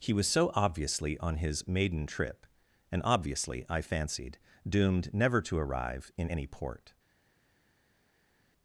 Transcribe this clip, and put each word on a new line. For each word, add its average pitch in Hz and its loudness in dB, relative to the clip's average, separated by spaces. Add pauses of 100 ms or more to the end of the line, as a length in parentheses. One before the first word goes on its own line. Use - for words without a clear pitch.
He - 0
was 101 2
so 170 4
obviously 78 0
on 82 0
his 76 -2
maiden 90 0
trip, - -6 (440)
and 92 0
obviously, 73 0
I 80 0
fancied, 73 -4 (280)
doomed 95 4
never 117 4
to 82 -2
arrive 65 -4
in 85 -2
any 80 -2
port. - -12 (1700)